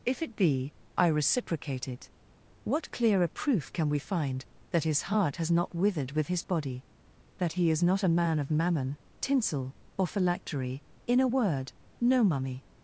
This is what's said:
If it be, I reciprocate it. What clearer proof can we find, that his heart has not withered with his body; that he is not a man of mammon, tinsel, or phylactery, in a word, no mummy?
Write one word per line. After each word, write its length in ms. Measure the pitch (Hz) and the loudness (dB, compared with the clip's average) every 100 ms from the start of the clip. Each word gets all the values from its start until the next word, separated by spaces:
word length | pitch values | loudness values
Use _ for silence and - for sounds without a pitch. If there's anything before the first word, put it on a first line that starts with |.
If 200 | - 262 | -2 -4
it 120 | 226 | -6
be, 380 | - 175 131 135 - - - | 0 2 2 -4 -10 -8 0
I 80 | 175 | 0
reciprocate 800 | 151 147 254 - 160 - 131 - | 2 0 -2 -4 -6 -4 -8 -8
it. 220 | 123 - - - - - - | -10 -14 -20 -20 -20 -20 -12
What 260 | - 294 - | -4 -4 -4
clearer 380 | - 233 196 170 | 0 2 2 0
proof 440 | - - 214 - | -2 0 0 0
can 160 | - 156 | -2 0
we 120 | 147 | 0
find, 480 | - 180 139 131 - - - | -2 -2 0 -4 -8 -20 -2
that 120 | 165 | -2
his 200 | 156 143 | 0 -2
heart 320 | - 202 160 | -2 0 0
has 160 | 151 160 | -2 0
not 240 | 170 175 | 0 0
withered 380 | 170 196 170 131 | 0 0 0 -2
with 140 | 143 151 | -2 -2
his 140 | 180 | -4
body; 440 | - 170 139 127 - - - - - - | -2 -2 -2 -8 -12 -20 -20 -20 -20 -4
that 160 | 170 | -4
he 160 | - 170 | 2 2
is 140 | 156 | 4
not 180 | 175 190 | 2 2
a 140 | 180 | 2
man 240 | 165 170 156 | 2 2 0
of 100 | 139 | 0
mammon, 480 | 151 170 165 131 143 - - | 0 2 0 -2 -6 -14 -10
tinsel, 540 | - 277 - 143 131 - - - | 0 0 0 -4 -4 -10 -10 -2
or 80 | 185 | -2
phylactery, 760 | 202 180 175 - 139 127 135 - - | 2 0 0 -4 -4 -4 -6 -12 -12
in 140 | - 247 | 0 2
a 80 | 262 | 2
word, 480 | 262 214 135 131 - - - | 2 2 0 -4 -12 -20 -2
no 240 | 240 254 | 2 4
mummy? 400 | 208 143 135 131 - - | 4 2 -2 -6 -12 -20